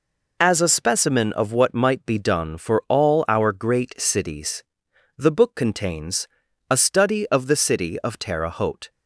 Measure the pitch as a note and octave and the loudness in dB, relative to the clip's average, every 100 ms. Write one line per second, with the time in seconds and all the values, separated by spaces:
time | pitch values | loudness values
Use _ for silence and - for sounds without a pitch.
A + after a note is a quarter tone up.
0 | _ _ _ _ F3 E3 E3+ - A3+ A3+ | _ _ _ _ 2 4 2 2 0 0
1 | D#3 B2+ G#2+ - G#2+ A#2 B2+ A#2 B2+ C3+ | 2 2 0 -2 -2 2 2 2 0 0
2 | - A2 G2+ F2+ D#2+ D#2+ - A2+ _ C3 | -4 -2 0 0 -2 -8 -2 -2 _ 2
3 | D3 D#3 - A2 G#2+ G2 A2+ B2 B2 - | 4 2 2 2 2 0 -2 0 -2 -4
4 | - G#2+ E2+ D2+ D2+ - _ _ _ _ | -2 -2 -4 -8 -8 -10 _ _ _ _
5 | _ - C#3+ D#3 A#3+ - A#2+ G2 F#2+ D#2+ | _ 0 0 4 2 2 -2 -2 -6 -4
6 | D#2 - - _ _ _ _ B2+ - F#3+ | -6 -6 -8 _ _ _ _ 0 2 2
7 | G3+ G#3+ G#3 C#3 C3 D3 - A2 E2+ F2 | 0 0 0 -2 0 0 2 0 -2 -4
8 | A2+ - - E2 E2 - F#2 - - _ | -8 -8 -6 -4 -4 -2 -4 -4 -18 _